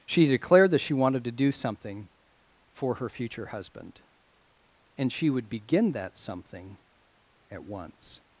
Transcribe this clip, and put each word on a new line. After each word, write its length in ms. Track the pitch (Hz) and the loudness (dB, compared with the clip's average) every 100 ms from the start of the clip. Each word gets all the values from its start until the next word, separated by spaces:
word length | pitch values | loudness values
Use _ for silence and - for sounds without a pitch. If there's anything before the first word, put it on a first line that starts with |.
She 200 | - - | 0 4
declared 460 | 151 127 - 180 190 | 6 4 6 8 8
that 80 | 156 | 4
she 140 | - | 2
wanted 300 | 139 131 131 | 2 2 2
to 80 | 120 | -4
do 200 | 120 139 | 0 0
something 580 | - 123 104 110 101 101 _ _ _ _ _ _ | 0 -4 -6 -10 -12 -14 _ _ _ _ _ _
for 240 | - 135 | -6 -4
her 140 | 117 120 | -4 -6
future 380 | - 120 - 98 | -6 -8 -8 -10
husband, 540 | 110 90 - 90 - _ _ _ _ _ _ _ _ _ - | -12 -12 -16 -20 -20 _ _ _ _ _ _ _ _ _ -4
and 140 | 131 | -4
she 180 | - 160 | 0 0
would 200 | 131 107 | 0 -4
begin 420 | 117 104 170 226 | -10 0 2 2
that 260 | 123 92 - | -2 -8 -12
something 600 | - 92 - 92 95 95 _ _ _ _ _ _ _ | -12 -12 -14 -18 -18 -20 _ _ _ _ _ _ _
at 140 | 92 | -16
once. 580 | - 101 82 _ - - _ _ | -12 -12 -14 _ -18 -18 _ _